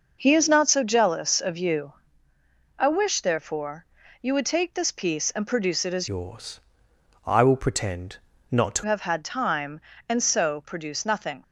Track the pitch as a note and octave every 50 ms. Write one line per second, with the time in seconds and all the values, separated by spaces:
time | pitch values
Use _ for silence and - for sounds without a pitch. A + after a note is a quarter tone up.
0 | _ _ _ _ - C4 D4+ D#4+ D4+ D#4+ D4+ D4+ D4+ - - C#4 B3+ G3+ A3+ A#3
1 | A3 F#3 D#3+ D#3 D#3 - - - - F#3 E3 E3+ F#3 F3 D#3+ D3 C#3+ C#3 - _
2 | _ _ _ _ _ _ _ _ _ _ _ _ _ _ _ - - C#4 D#4 F#4
3 | G#4 F#4+ - - - F#3 E3 D#3 - - D#3+ D3+ D3 D3 D3 E3+ _ _ _ _
4 | _ - - _ - B3+ C4+ C#4 B3 - - E4+ F4+ E4+ _ F#4 E4+ - - -
5 | - F3 D#3+ D3+ - - - G#3 G#3 - B3 A#3+ F#3+ F#3 D#3+ - - F#3 F3 F#3
6 | F3 - G2 F2+ F2 F#2 G#2+ - - - - - _ _ _ _ _ _ _ _
7 | _ _ _ _ _ - F#2+ A2 B2 C3+ C3+ C3 - C3+ - - - G2+ F2+ F2
8 | F2+ F#2+ - - _ _ _ _ _ _ B2+ A#2+ A2 - - - - G#3+ G#3+ G3
9 | - F3+ E3+ D#3+ D#3 - - B3+ B3 G3 D#3+ D3 D3 C#3+ D3+ D#3+ _ - - -
10 | _ - A#3 A#3+ - - - A3 F3 D#3 D3 D3+ - - F3+ F3 D#3 D3+ C#3+ -
11 | - G#3+ G#3+ G3 - D#3+ C#3+ - - _